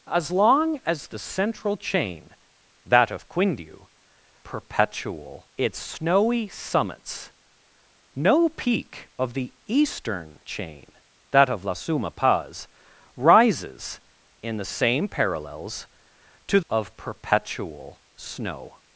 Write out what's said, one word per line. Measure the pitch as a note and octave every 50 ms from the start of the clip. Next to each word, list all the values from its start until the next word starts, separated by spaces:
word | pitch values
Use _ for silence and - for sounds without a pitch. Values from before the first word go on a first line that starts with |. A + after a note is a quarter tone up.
| _
As | - C#3 F3 D#3+ C#3+
long | F3 F#3 G3+ A3 C4+ D4 D#4+ D#4+ D#4+ C4+ _
as | - E3+ D3 -
the | - - G#2+
central | - - - - G3 A3+ A3 - - G#3 G3+
chain | - - - - F3+ B2 F#2 F2 D#2 C#2 - - _ _ _ _ _ _ _ _ _ _
(that | E2+ A#2+ A#2+ A#2+ -
of | - F2 - _
Quindiu) | - E3+ G3 G3+ C#3+ F2+ D#2+ - - - - _ _ _ _ _ _ _ _ _ _ _ _
perpetual | - - A2 - _ - - G#2+ - - - - A2+ F2+ D2+ D2 C#2 C#2 C#2+ - _ _
its | - C3 A2 - -
snowy | - - - - D#3 E3 F3+ G3 G#3 A#3 A#3+ A#3+ A3
summits, | F#3+ - - - - - D#3 A#2+ F#2+ - - _ - - - - - _ _ _ _ _ _ _ _ _ _ _ _ _ _ _ _ _
no | C3+ D3 F3+ B3+ E4 E4+ D#4+
peak | - - - B3 A#3+ D3 - _ - - - _ _ -
of | B2+ B2
the | A#2+ C#3 B2+ - _ _ _
eastern | - A3 C#4+ D4+ - - - - A#2+ G2+ F2+ E2 D#2 D2+ - _
chain | - - - F#2+ E2 D2+ C#2+ - - _ _ _ _ _ _ _ _
(that | - C#3 C#3 C3
of | A#2+ F#2 F2+
La | G2
Suma | F2+ - - - D#3+ C#3 G#2 -
Paz) | - - C3 C3 G#2 E2+ D2 C#2 D#2 - - - _ _ _ _ - _ - _ _
rises, | B2+ B2 D#3 F3+ G#3+ A#3+ A#3 D#3+ G#2+ F2+ C#2+ B1+ B1+ - - - - _ _ _ _ _ _ _ _
in | - A#2 A2+ G#2+
the | G2
same | - - - C3+ A#2 A#2+ C#3 F#3+ G3+
parallels, | - - A#2 G2 F2 D#2 D2+ D2 D2 D2+ E2 G#2+ - - - _ _ _ _ _ _ _ _ _ _ _ _
to | - - G3+ E3+ _
of | A2 A2+ G#2+ - _
perpetual | - - A#2 G#2+ _ - - G#2+ A2 - - - - G#2 E2 D2+ C#2+ C2+ C2+ - _ _ _ _
snow. | - - - - - A#2 F#2+ D#2 C2+ B1+ - - - _ _ _